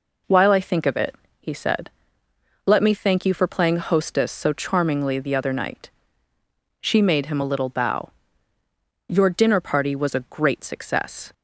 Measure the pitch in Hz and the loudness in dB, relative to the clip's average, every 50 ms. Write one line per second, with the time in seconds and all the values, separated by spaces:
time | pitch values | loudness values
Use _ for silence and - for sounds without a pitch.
0 | _ _ _ _ _ _ 190 185 190 202 196 196 185 - 185 165 - 139 127 - | _ _ _ _ _ _ 4 6 6 6 4 2 0 0 -2 0 0 0 0 0
1 | - - - _ _ _ _ _ _ - 143 - - - - - 170 - _ _ | -4 -4 -6 _ _ _ _ _ _ -8 -8 -4 -4 -4 -4 -4 -6 -16 _ _
2 | _ _ _ _ _ _ _ _ _ _ _ _ _ - 214 - 202 214 208 - | _ _ _ _ _ _ _ _ _ _ _ _ _ 2 4 4 4 2 0 0
3 | - 202 185 185 - 190 180 - 185 175 - - 175 165 170 170 165 - 170 156 | 0 0 0 2 0 -2 0 0 -2 -2 0 0 0 2 0 -2 -2 0 0 0
4 | 156 - _ 143 120 - - - - 156 147 - - - - 180 170 160 147 143 | 0 -2 _ -2 -2 -2 -6 -4 -2 -2 -2 -2 -4 -2 0 0 2 0 0 -2
5 | 143 135 135 135 131 139 139 135 135 135 131 131 101 - - _ - - _ _ | -2 -2 -4 -4 -4 -2 -4 -2 -2 -2 -4 -4 -6 -8 -10 _ -20 -20 _ _
6 | _ _ _ _ _ _ _ _ _ _ _ _ _ _ _ _ - - - 220 | _ _ _ _ _ _ _ _ _ _ _ _ _ _ _ _ -6 0 2 2
7 | 202 190 160 147 139 147 151 143 139 139 139 131 131 127 _ 139 123 113 - - | 4 4 2 0 -2 -2 -4 -4 -2 -2 -2 -2 -4 -4 _ -2 -2 -2 -2 -4
8 | - - _ _ _ _ _ _ _ _ _ _ _ _ _ _ _ _ _ _ | -6 -12 _ _ _ _ _ _ _ _ _ _ _ _ _ _ _ _ _ _
9 | _ - 175 190 196 190 180 - 226 220 220 180 - - - 143 139 143 139 135 | _ -2 2 2 2 2 2 2 2 2 2 0 0 0 -2 0 0 -2 -2 -2
10 | 143 143 - 135 127 _ - - 151 143 127 _ - - - _ - - - - | -2 -2 -2 -4 -6 _ -4 0 0 0 0 _ -8 -12 -12 _ -6 -4 -4 -4
11 | - - - - - - - _ | -4 -6 -12 -18 -18 -20 -20 _